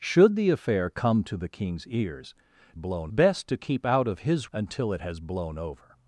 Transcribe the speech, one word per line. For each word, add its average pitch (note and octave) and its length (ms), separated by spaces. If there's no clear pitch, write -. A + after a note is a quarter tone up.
Should G3+ 320
the G#3 140
affair G2+ 400
come A2+ 360
to G#2 120
the F2 100
king's F2 400
ears, F2+ 460
'blown E2+ 400
best E3 400
to B2+ 100
keep C3 280
out B2+ 220
of F#2+ 120
his D#3 320
until G#2+ 400
it F2 80
has E2+ 180
blown E2 400
over. D#2+ 380